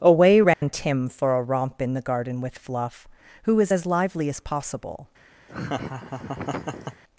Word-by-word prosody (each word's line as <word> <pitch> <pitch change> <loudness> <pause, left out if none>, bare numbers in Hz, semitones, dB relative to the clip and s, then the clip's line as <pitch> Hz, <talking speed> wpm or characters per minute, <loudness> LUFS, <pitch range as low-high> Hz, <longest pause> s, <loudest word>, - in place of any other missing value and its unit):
Away 180 +5 +9
ran 165 -8 +5
Tim 135 -3 -2
for 130 0 0
a 125 - +1
romp 130 +1 -3
in 130 -1 -2
the 130 - -3
garden 125 0 -4
with 130 0 -7
Fluff, 120 -2 -7 0.4
who 225 0 +3
was 205 -2 +4
as 185 -2 +1
lively 175 -3 0
as 140 - -5
possible. 145 -2 -7
140 Hz, 140 wpm, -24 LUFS, 130-175 Hz, 0.4 s, Away